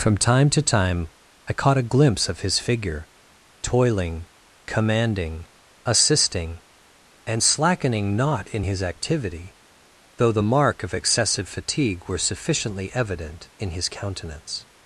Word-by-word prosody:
From 110 -2 +3
time 125 +7 +5
to 150 +1 +3
time 90 - +1 0.4
I - - -3
caught 135 0 +3
a 130 - +2
glimpse 125 -2 +3
of 90 -3 -7
his 95 -3 +1
figure, 95 -10 -3 0.5
toiling, 95 -10 0 0.4
commanding, 110 -7 -1 0.4
assisting, 90 - +4 0.7
and 115 0 -1
slackening 135 - +3
not 135 +5 -1
in 105 -4 -5
his 95 0 -4
activity, 90 - -5 0.6
though 120 -1 +3
the 110 -1 0
mark 130 +7 +2
of - - -8
excessive - - +2
fatigue 105 - -3
were 90 -3 -4
sufficiently 95 - -2
evident 85 -9 -6
in 100 -5 -6
his 90 +1 -2
countenance. 85 -6 -9
105 Hz, 130 wpm, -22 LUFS, 90-125 Hz, 0.7 s, time